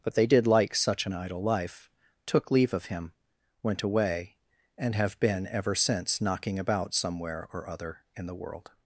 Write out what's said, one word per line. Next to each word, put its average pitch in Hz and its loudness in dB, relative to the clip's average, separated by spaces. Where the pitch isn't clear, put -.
But - -4
they 113 6
did 120 6
like 110 4
such - 0
an 98 -4
idle 92 -6
life, 101 -2
took - 0
leave 131 6
of 92 -4
him, 85 -8
went 104 -2
away, 98 0
and 120 -2
have 104 0
been 98 0
ever 101 -2
since - 0
knocking 95 -2
about 95 -2
somewhere 85 -4
or 85 -8
other 82 -10
in 87 -8
the 90 -8
world. - -10